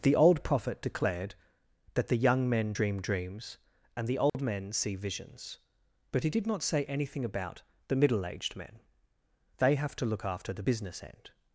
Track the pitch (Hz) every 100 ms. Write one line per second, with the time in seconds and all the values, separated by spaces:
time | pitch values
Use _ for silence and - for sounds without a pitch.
0 | 139 143 160 165 - 135 - 101 123 -
1 | 101 87 95 - _ _ _ _ - -
2 | - 120 123 131 127 113 107 104 104 98
3 | 95 95 90 101 - - _ _ _ -
4 | 113 127 143 135 131 101 98 107 110 95
5 | 101 - 90 - - - _ _ _ _
6 | _ 127 156 226 208 202 - 151 135 139
7 | 139 143 120 101 90 - _ _ - 135
8 | 139 110 90 - - 101 87 113 _ _
9 | _ _ _ _ _ _ 127 143 147 -
10 | 120 107 101 90 - 98 98 113 98 -
11 | - - - _ _